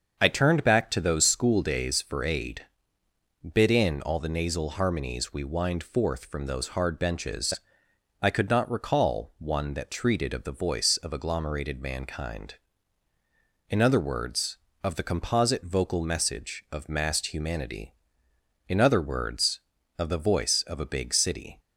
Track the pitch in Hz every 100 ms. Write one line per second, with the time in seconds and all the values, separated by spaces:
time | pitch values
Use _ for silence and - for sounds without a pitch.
0 | _ _ 95 - 143 165 120 110 - -
1 | 85 80 - - 120 107 80 64 64 -
2 | - 71 67 76 60 - - _ _ _
3 | _ _ _ _ - 110 110 117 98 71
4 | - 80 80 82 85 82 78 82 95 82
5 | 65 62 - 73 69 82 90 87 - 123
6 | 101 65 - 73 69 65 - - 87 78
7 | 87 85 - - - - _ _ _ _
8 | _ _ 101 - 101 120 117 120 - 147
9 | 95 57 - _ 76 73 73 71 - -
10 | 123 107 65 65 78 69 90 60 - -
11 | 82 73 82 82 78 76 71 65 65 65
12 | 67 - 64 53 50 - _ _ _ _
13 | _ _ _ _ _ _ _ 110 123 131
14 | 71 62 62 - - - _ _ 98 82
15 | - 87 - 117 120 127 87 95 90 87
16 | 82 82 - - - - _ 76 - 78
17 | 76 - - 80 78 82 62 53 55 _
18 | _ _ _ _ _ _ _ 92 131 113
19 | 69 64 57 58 - - _ _ _ -
20 | 82 85 90 90 - - - 76 76 69
21 | 60 - - - - - _